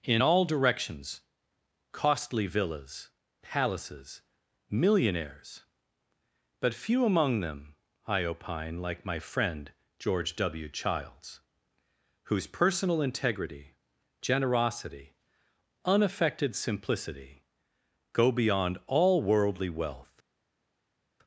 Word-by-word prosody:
In 120 -3 +4
all 175 +7 +6
directions 125 - 0 0.7
costly 145 -8 0
villas, 80 -8 -4 0.3
palaces, - - -4 0.5
millionaires 100 - +1 1.0
(but 125 - +2
few 240 - +1
among 155 - +3
them 75 -3 -8 0.3
I 100 -3 +1
opine 85 0 -6
like 90 -1 -6
my 85 -3 -3
friend 75 -2 -3 0.3
George 85 -2 -2
W. 80 -5 -3
Childs, 70 - -5 0.8
whose 100 -3 -2
personal 175 -2 +2
integrity, 115 - -3 0.5
generosity, 120 - 0 0.7
unaffected 180 - +2
simplicity, 75 - -4 0.7
go 120 +2 +5
beyond 100 -7 +1
all 175 +5 +5
worldly 100 -4 +2
wealth.) 80 - -7
105 Hz, 85 wpm, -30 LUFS, -, 1.0 s, all